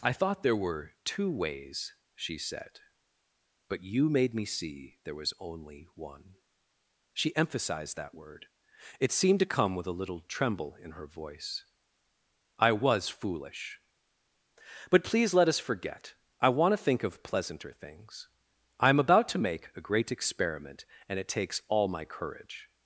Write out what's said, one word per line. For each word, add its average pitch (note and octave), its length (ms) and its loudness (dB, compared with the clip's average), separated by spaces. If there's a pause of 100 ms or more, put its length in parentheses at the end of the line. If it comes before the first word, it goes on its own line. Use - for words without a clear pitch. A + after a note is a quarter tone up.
"I B2 100 2
thought F#3+ 320 0
there A#2 140 4
were E2 360 -4 (100)
two G3+ 260 -2
ways," C#2+ 640 -4 (220)
she - 220 -6
said, - 420 -10 (880)
"but F2+ 160 -6
you A#2+ 260 2
made B2+ 240 4
me A2 120 -2
see C#2+ 580 -10
there D2+ 120 -8
was D2+ 260 -8
only D#2+ 420 -12 (120)
one." D2+ 420 -16 (760)
She - 220 -2
emphasized F2+ 640 -2
that D2 180 -10
word. D2+ 340 -18 (520)
It C3+ 120 2
seemed F#3+ 280 4
to F#3 160 2
come G2 200 4
with F2+ 120 -4
a F2 120 -4
little F2+ 220 -4
tremble E2 540 -4
in E2+ 180 -16
her D#2 140 -12
voice. D2+ 580 -12 (960)
"I A#2 140 6
was A2 360 2
foolish. - 720 -8 (1080)
But F3+ 120 8
please A3+ 300 2
let F3+ 160 8
us D#3 100 0
forget. - 540 -6 (280)
I C3 80 6
want D#3+ 240 4
to G#3 40 2
think C3 260 2
of G2 200 -4
pleasanter D#2 500 -4
things. D#2+ 560 -16 (500)
I C3 120 8
am C#3 80 6
about F3+ 300 6
to F#3+ 100 -4
make F2+ 360 -2
a F2 60 -10
great G#2+ 300 0
experiment, D2+ 720 -4 (240)
and F#2+ 100 -2
it F#2 100 -6
takes - 400 -4
all G#2+ 180 4
my E2 180 -4
courage." - 640 -10 (180)